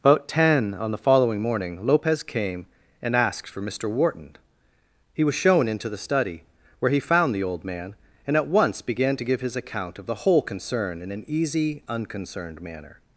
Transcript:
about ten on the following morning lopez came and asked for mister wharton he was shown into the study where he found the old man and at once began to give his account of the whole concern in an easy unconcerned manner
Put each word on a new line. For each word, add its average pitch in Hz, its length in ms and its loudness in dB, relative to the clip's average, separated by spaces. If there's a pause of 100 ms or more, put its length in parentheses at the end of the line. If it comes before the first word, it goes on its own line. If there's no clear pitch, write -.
about 143 260 6
ten 147 460 2
on 110 180 -4
the 104 60 -4
following 123 440 4
morning 98 420 -2
lopez 151 400 2
came 90 460 -6 (340)
and 120 140 -2
asked 120 340 0
for - 100 -10
mister 107 300 -6
wharton 120 460 -2 (760)
he 156 120 0
was 147 100 2
shown 175 340 4
into 107 220 -4
the 101 80 -8
study 110 460 -2 (340)
where 127 140 2
he 143 80 2
found 165 340 2
the 98 80 0
old 90 220 -4
man 90 320 -8 (280)
and 147 120 0
at 147 100 2
once 160 340 2
began 131 360 0
to 120 80 -8
give 123 160 -2
his 123 160 -6
account 92 420 -8
of 92 80 -12
the 113 160 -6
whole 175 200 6
concern 95 600 -4
in 92 80 -8
an 101 160 -8
easy 156 600 -2
unconcerned 95 760 -8
manner 80 380 -14 (160)